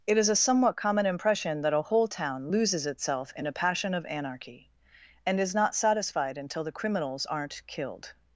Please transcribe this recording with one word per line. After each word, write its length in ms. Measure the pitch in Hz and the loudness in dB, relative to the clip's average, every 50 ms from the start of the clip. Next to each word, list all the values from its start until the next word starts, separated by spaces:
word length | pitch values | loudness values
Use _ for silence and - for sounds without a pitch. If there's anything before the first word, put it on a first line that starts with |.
| _ | _
It 100 | - 214 | 4 4
is 120 | 220 214 214 | 4 4 4
a 60 | 214 | 4
somewhat 400 | - - - 254 254 254 226 - | 4 4 4 4 6 4 4 2
common 300 | - - 208 208 208 202 | 2 0 2 2 4 2
impression 560 | 190 180 175 - 214 208 - - 170 151 151 | 2 0 2 2 2 2 2 0 -2 -2 0
that 120 | 147 151 147 | 0 2 2
a 80 | 151 | 2
whole 260 | 156 - 220 226 226 | 2 4 4 2 4
town 460 | 220 - - 160 143 135 131 131 147 | 2 -2 -4 -4 -2 -2 -4 -4 0
loses 360 | 185 220 226 196 190 160 143 | 0 2 2 2 0 -2 -2
itself 460 | 147 135 - - 151 139 127 139 - - | -4 -6 -4 -2 -2 -2 -2 -4 -6 -8
in 100 | - 147 | -6 -6
a 60 | 151 | -6
passion 420 | 139 - 175 180 180 - - 196 185 | -4 0 0 0 0 0 -2 -2 -2
of 100 | 175 156 | -4 -4
anarchy, 680 | - 156 147 143 135 127 127 - 123 120 - - _ _ _ _ _ - - - - _ _ _ | -4 -6 -6 -6 -6 -8 -10 -14 -18 -18 -20 -20 _ _ _ _ _ -20 -20 -20 -20 _ _ _
and 140 | 185 190 190 | 0 2 2
is 160 | 190 185 185 | 0 2 2
not 200 | 214 214 - - | 2 2 2 2
satisfied 640 | - - 214 214 214 196 - - 160 139 135 139 | 2 2 4 4 2 0 -2 -2 -2 -2 -2 -4
until 260 | 143 139 139 - 160 156 | -8 -8 -6 -6 -4 -6
the 80 | 156 | -6
criminals 540 | - - - 214 208 185 151 135 131 139 - | -6 -4 -2 -2 0 0 -2 -2 -4 -6 -4
aren't 380 | - 151 151 143 143 - - _ | -4 -4 -4 -4 -6 -10 -14 _
killed. 460 | - - - 139 123 90 - - - - _ _ _ _ | -12 -8 -6 -6 -6 -8 -10 -14 -18 -18 _ _ _ _